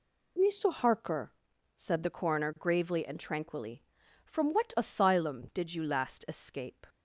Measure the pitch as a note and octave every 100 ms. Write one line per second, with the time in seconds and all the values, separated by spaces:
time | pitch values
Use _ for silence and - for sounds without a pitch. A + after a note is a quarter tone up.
0 | _ _ _ - G4 - G4 C#4 A#3+ G#3+
1 | - D#3 A2 _ _ _ _ _ - E3
2 | E3+ - E3+ D#3 D3+ D#3 F3 F3 E3+ E3+
3 | - D#3+ - D#3 D#3 D3 A2 B2 _ _
4 | _ _ _ - D4 E4+ A#4+ - - -
5 | F#3+ F#3 D#3+ B2+ - - E3+ E3+ D#3 C#3
6 | C3 - - - - - B2 _ - _